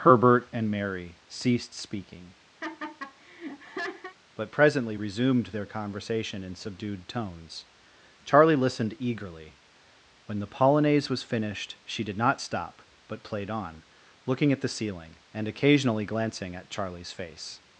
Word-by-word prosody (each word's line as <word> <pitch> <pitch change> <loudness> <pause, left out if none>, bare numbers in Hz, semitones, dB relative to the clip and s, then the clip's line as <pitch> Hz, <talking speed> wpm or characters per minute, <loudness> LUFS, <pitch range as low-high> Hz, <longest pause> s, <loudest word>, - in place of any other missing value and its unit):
Herbert 125 0 +9
and 110 -3 -2
Mary 95 -4 -5
ceased 120 -1 -1
speaking, 90 -3 -11 2.0
but 110 -1 -7
presently 145 -7 +4
resumed 115 +4 +1
their 100 +2 -6
conversation 105 0 -5
in 90 0 -10
subdued 100 -1 -9
tones. 90 -9 -8 0.6
Charlie 155 +2 +9
listened 130 -4 0
eagerly. 100 -10 -7 0.7
When 105 -1 -5
the 100 - -6
polonaise 145 +4 +5
was 130 -1 -2
finished, 105 -4 -4
she - - -4
did - - -7
not - - +3
stop, - - -6 0.2
but - - -11
played 105 -1 -7
on, 85 -8 -7 0.4
looking 130 +3 +3
at 135 - +1
the 130 - 0
ceiling, 85 -8 -7
and 110 0 -5
occasionally 125 -3 +4
glancing 105 -4 -4
at 95 - -15
Charlie's 90 -4 -7
face. - - -11
110 Hz, 130 wpm, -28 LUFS, 95-125 Hz, 2.0 s, Herbert